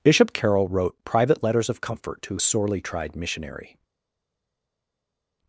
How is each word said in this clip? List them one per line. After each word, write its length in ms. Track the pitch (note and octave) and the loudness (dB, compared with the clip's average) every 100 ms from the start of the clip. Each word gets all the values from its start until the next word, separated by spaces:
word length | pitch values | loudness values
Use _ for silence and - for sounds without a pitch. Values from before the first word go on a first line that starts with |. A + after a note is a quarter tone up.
Bishop 300 | D3 D#3 A3+ | 6 6 4
Carroll 340 | - A2 G2+ F#2+ | 4 2 2 2
wrote 280 | F#2 F2+ _ | 0 -2 _
private 380 | - A2+ B2+ D#3 | -2 0 2 2
letters 260 | A2 A#2 A2 | 2 0 -2
of 100 | A#2 | -6
comfort 440 | - A#2 - - | -8 -10 -10 -12
to 160 | - F2+ | -10 -4
sorely 400 | - A2 G#2 G2 | -2 0 -2 -4
tried 320 | - E2+ D#2 | -6 -8 -8
missionary. 640 | D2+ E2+ - D2 - - _ _ _ _ _ _ _ _ _ _ _ _ _ _ _ _ _ | -8 -8 -8 -10 -14 -16 _ _ _ _ _ _ _ _ _ _ _ _ _ _ _ _ _